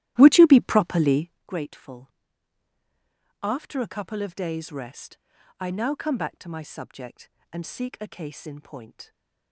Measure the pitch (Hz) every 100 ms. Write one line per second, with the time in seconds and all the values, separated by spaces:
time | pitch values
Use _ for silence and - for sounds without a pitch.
0 | _ - 285 - 330 254 - 220 175 175
1 | 143 139 170 _ - 180 147 - - 123
2 | 131 _ _ _ _ _ _ _ _ _
3 | _ _ _ _ 208 269 - 277 240 214
4 | 190 208 202 - 170 160 160 143 120 -
5 | - - _ _ _ _ 180 185 247 294
6 | 311 254 165 _ - 160 156 - 127 -
7 | 123 - - _ _ 175 165 - 247 -
8 | 214 - 151 - 156 147 - 135 110 _
9 | - _ _ _ _